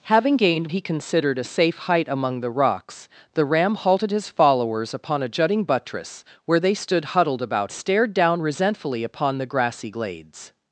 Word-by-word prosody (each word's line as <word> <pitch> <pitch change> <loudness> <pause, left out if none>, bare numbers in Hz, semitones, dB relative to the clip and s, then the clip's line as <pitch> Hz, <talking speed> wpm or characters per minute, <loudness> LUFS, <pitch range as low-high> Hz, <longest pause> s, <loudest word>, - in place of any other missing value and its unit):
Having 225 +7 +4
gained 165 -7 +3
he 195 +2 -2
considered 155 -4 -1
a - - -3
safe 170 +5 +1
height 170 -3 +1
among 130 -2 -3
the 120 -1 -4
rocks, 130 -8 -1 0.3
the 155 - +2
ram 165 +8 +2
halted 195 +2 +1
his 210 -1 -2
followers 115 -5 +2
upon 145 -3 -3
a 125 - -4
jutting 165 - +1
buttress, 185 - -4 0.2
where 170 +1 +3
they 190 +3 +2
stood 180 -5 -1
huddled 150 -6 +1
about 105 -5 -2
stared 210 +3 0
down 170 -3 +3
resentfully 155 - -2
upon 135 +3 -3
the 130 - -4
grassy 120 -3 -2
glades. 90 -9 -10
155 Hz, 175 wpm, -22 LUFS, 125-185 Hz, 0.3 s, Having